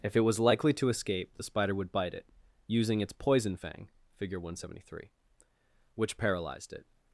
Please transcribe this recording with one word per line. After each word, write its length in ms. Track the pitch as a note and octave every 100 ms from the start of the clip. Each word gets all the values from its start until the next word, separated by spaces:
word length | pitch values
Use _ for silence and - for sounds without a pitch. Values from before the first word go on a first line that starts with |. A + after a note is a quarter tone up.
If 120 | G#2
it 60 | A2+
was 180 | A2+ A2
likely 340 | A2+ A2 D3+
to 160 | C#3 B2+
escape, 480 | A2+ - F#2+ F2+ -
the 60 |
spider 320 | - G#2+ G2+
would 160 | G2 F#2
bite 240 | G2+ F2+
it, 100 | F2 - - - _
using 360 | - A2+ A2 G#2+
its 120 | G2+
poison 420 | - - C3+ G#2
fang 360 | F#2 E2 - - _ _ _
(Figure 240 | G2 F#2
one 120 | E2+
hundred 80 | E2+
seventy 240 | D#2+ E2
three), 240 | - E2+ - _ _ _ _ _ _ _ _ -
which 200 | A2 -
paralyzed 560 | A2 F2+ D#2 C2 -
it. 140 | - _ _ _